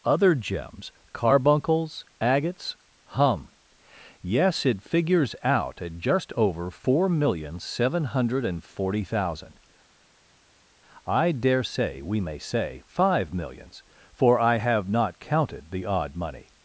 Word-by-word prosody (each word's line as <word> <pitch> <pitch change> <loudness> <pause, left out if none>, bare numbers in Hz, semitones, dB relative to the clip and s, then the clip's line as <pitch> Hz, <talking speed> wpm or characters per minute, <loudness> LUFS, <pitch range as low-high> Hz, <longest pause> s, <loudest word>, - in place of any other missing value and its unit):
Other 190 -3 +5
gems, 125 -9 -6 0.2
carbuncles, 150 +5 +3
agates 140 +10 0 0.3
hum! - - +1 0.7
Yes, 155 - +1
it 120 -8 +2
figures 170 - +1
out - - 0
at 85 -1 -8
just 185 - 0
over 90 -5 0
four 135 - +2
million 90 - -1
seven 130 - -1
hundred 130 0 0
and 85 -5 -4
forty 100 +2 -3
thousand. 95 -5 -4 1.5
I 170 +2 +3
dare 130 -2 +2
say 65 - -3
we 105 +8 -2
may 80 -5 -6
say - - -4
five 185 0 +1
millions, 80 -9 -9 0.3
for 125 -1 +5
I 115 0 +4
have 110 -4 +1
not 115 +1 0
counted 150 - -2
the 95 -1 -5
odd 90 -8 -2
money." 80 -6 -8
120 Hz, 125 wpm, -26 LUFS, 90-150 Hz, 1.5 s, Other